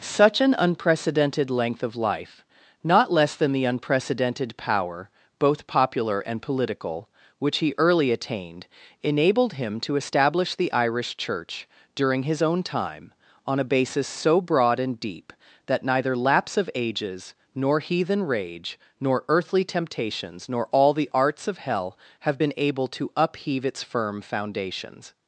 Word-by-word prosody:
Such 210 +3 +5
an 270 0 +6
unprecedented 160 -5 +2
length 120 -1 -1
of 120 -2 -4
life, 115 -2 -4 0.4
not 180 +10 +6
less 150 -3 +4
than 155 -4 +1
the 135 -1 +1
unprecedented 125 -1 -1
power, 90 -1 -3 0.3
both 145 0 +2
popular 110 -6 +1
and 115 +1 -6
political, 130 -4 -4 0.3
which 145 +2 0
he 155 -4 0
early 160 -3 +5
attained, 90 -7 -5 0.4
enabled 185 +12 +3
him 115 -6 -5
to 145 +4 -1
establish 145 +5 +2
the 180 - -1
Irish 120 0 0
Church, - - -6 0.3
during 130 -1 +1
his 155 +3 -2
own 165 +3 +2
time, - - -6 0.3
on 135 +1 0
a 135 -3 -2
basis 135 +1 +1
so 160 +4 +3
broad 130 -9 +3
and 130 -2 -3
deep, 100 -9 -9 0.4
that - - -1
neither 130 0 +1
lapse 135 - +2
of 200 -4 +2
ages, 100 -7 -5 0.2
nor 140 +3 +1
heathen 180 +6 0
rage, 85 - -4 0.2
nor 130 -2 0
earthly 175 +5 +3
temptations, 125 - -5
nor 120 -2 -2
all 140 +2 +6
the 150 -2 -2
arts 140 +6 +1
of 205 -3 -4
Hell, 90 +2 -4 0.3
have 150 -3 -1
been 150 -1 +1
able 145 -2 0
to - - -7
upheave 150 -3 0
its 135 - -3
firm 105 -4 -4
foundations. 100 -2 -7
135 Hz, 150 wpm, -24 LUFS, 120-155 Hz, 0.4 s, an